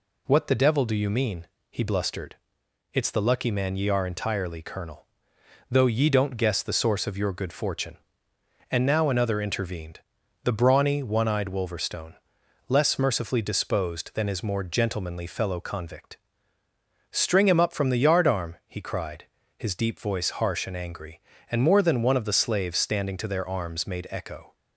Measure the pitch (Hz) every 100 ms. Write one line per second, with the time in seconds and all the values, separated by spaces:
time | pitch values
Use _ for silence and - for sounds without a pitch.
0 | _ _ - 147 - 120 139 151 120 107
1 | 104 110 131 87 85 _ _ - 107 98
2 | - - 76 - _ _ _ _ _ 135
3 | - 110 107 127 123 101 95 95 101 98
4 | 92 87 113 107 90 85 - - 82 76
5 | _ _ _ _ _ - _ 127 131 113
6 | 151 131 139 120 110 - - - 117 101
7 | - 95 101 92 92 - 104 85 82 -
8 | _ _ _ _ _ _ _ 127 127 156
9 | 156 123 120 107 104 - 90 87 80 -
10 | _ _ _ _ - 107 123 135 143 143
11 | 123 110 113 107 98 95 92 85 - 87
12 | 80 - _ _ _ _ _ 131 151 -
13 | 135 - 120 120 107 101 - 107 90 85
14 | - - 104 95 107 98 92 - 117 110
15 | 92 87 87 - 104 90 - 98 85 82
16 | _ - _ _ _ _ _ _ _ _
17 | _ - - 185 202 165 170 - 135 123
18 | 143 170 160 101 85 85 _ 107 - 95
19 | 80 78 - _ _ _ 110 - 113 -
20 | 107 95 - - 107 87 - 90 87 85
21 | 80 80 _ - _ 117 139 202 170 127
22 | 117 131 107 - - 104 92 - - 104
23 | 98 95 104 95 92 95 85 82 - 90
24 | 87 95 - 80 - _ _